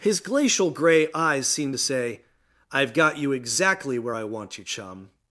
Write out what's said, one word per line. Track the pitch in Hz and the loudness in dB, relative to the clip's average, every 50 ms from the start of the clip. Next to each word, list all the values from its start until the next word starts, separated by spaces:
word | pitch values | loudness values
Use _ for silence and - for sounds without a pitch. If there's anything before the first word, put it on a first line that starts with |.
His | - 202 208 - | 2 2 0 0
glacial | - 285 262 285 294 247 - - 190 165 | -2 0 0 2 2 2 2 2 2 0
gray | 135 - 151 165 165 160 156 156 - | 0 2 4 6 6 6 4 2 0
eyes | 156 165 160 147 139 131 | -2 0 0 0 0 0
seemed | - - - 147 135 | -2 -2 -2 -2 -4
to | 135 | -2
say: | 123 - - 135 127 123 120 110 - _ _ _ _ _ _ _ _ _ _ | -2 -2 -2 -2 -2 -2 -4 -8 -10 _ _ _ _ _ _ _ _ _ _
"I've | - 139 139 120 | 0 0 0 2
got | 113 156 160 156 151 | 4 4 4 4 2
you | 147 143 139 | 0 -2 -2
exactly | 139 127 120 117 113 - 185 190 190 190 - 139 127 120 | -2 -2 -4 -4 -2 0 2 2 0 0 -2 -4 -4 -4
where | 113 120 117 | -2 -4 -4
I | 113 110 | -4 -6
want | 107 113 110 104 95 - - | -6 -8 -8 -10 -12 -14 -16
you, | 95 | -10
chum. | - - 117 101 92 95 95 95 95 _ _ _ _ | -10 -10 -10 -10 -14 -16 -16 -18 -20 _ _ _ _